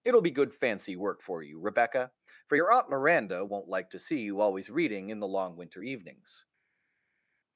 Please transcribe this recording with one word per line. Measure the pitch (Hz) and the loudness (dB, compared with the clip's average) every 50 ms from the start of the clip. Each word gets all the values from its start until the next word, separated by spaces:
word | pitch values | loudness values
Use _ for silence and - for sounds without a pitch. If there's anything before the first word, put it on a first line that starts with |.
| _ | _
"It'll | 240 247 233 | 6 6 6
be | 175 170 | 6 6
good | 123 135 139 123 - | 2 2 2 2 2
fancy | _ 143 123 104 92 - - 92 | _ 0 0 0 -2 -4 -6 -6
work | 90 98 98 87 - | -4 -4 -4 -4 -6
for | - - 90 82 78 | -6 -6 -6 -6 -6
you, | 71 76 80 | -10 -12 -6
Rebecca; | 80 104 95 120 117 113 - 131 127 127 _ _ _ _ - - _ | -8 0 2 2 2 4 2 -2 -2 -4 _ _ _ _ -20 -20 _
for | _ 147 | _ 2
your | 147 170 190 | 2 6 6
aunt | 233 254 226 190 | 6 4 4 2
Miranda | 185 135 135 156 175 151 110 92 92 90 101 | -2 2 4 4 4 4 2 0 -4 -4 -4
won't | 101 101 101 85 | -4 -4 -6 -6
like | 82 95 95 92 _ | -4 -4 -4 -4 _
to | - 92 | -12 -12
see | - - 110 135 | -6 -4 -4 -4
you | 110 101 98 98 | -2 -4 0 2
always | 104 104 95 95 95 - | 2 2 2 0 -8 -6
reading | 113 160 170 127 104 98 92 101 | -2 -2 -2 -2 -2 -6 -8 -8
in | 110 | -8
the | 104 104 | -6 -6
long | 95 98 95 95 90 85 | -4 -2 -2 -2 -4 -8
winter | 87 87 85 - 92 | -14 -18 -16 -14 -12
evenings. | 95 131 135 113 87 78 67 _ _ - - - _ _ _ _ _ _ _ _ _ _ _ _ _ _ _ _ _ _ _ _ _ _ _ | -10 -10 -10 -10 -12 -18 -20 _ _ -18 -18 -18 _ _ _ _ _ _ _ _ _ _ _ _ _ _ _ _ _ _ _ _ _ _ _